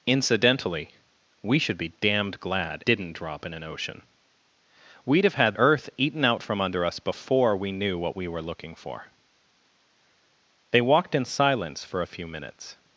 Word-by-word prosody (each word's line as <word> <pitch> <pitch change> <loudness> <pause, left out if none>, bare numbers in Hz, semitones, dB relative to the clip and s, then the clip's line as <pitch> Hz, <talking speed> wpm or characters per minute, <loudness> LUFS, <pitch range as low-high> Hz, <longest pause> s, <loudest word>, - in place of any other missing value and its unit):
"Incidentally, 125 0 +3 0.5
we - - +2
should - - -1
be 80 - -5
damned 105 -2 +1
glad 90 -4 -4
didn't 100 -9 +1
drop - - -10
in - - -8
an 80 0 -11
ocean. 80 -1 -8 1.0
We'd 155 +9 +4
have 200 -6 +4
had 110 -2 +4
Earth 140 +4 +4
eaten 145 +2 0
out 115 -2 +3
from 105 -3 -3
under 90 -2 -1
us 85 - -3
before 130 -6 +1
we 100 0 -5
knew 95 -1 -2
what 85 +3 -5
we 90 -2 -6
were 85 -1 -7
looking 80 -1 -11
for." - - -13 1.6
They 120 - +6
walked 155 +7 +3
in 135 -4 +2
silence 120 - 0
for - - -5
a - - -5
few 85 - -11
minutes. 80 -3 -13
105 Hz, 165 wpm, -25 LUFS, 85-130 Hz, 1.6 s, They